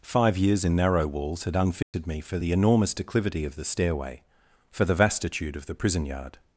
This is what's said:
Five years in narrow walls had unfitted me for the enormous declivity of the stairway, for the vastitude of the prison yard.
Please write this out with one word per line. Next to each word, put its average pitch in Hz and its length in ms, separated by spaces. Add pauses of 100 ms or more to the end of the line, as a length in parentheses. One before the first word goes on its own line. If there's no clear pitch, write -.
Five 113 360
years 95 280
in 85 100
narrow 87 320
walls 73 360
had 82 120
unfitted 92 520
me 78 140
for 90 180
the 85 160
enormous 104 400
declivity 98 520
of 69 120
the 76 80
stairway, 71 580 (480)
for - 160
the 90 80
vastitude 85 640
of 73 100
the 82 80
prison 87 320
yard. 67 320 (180)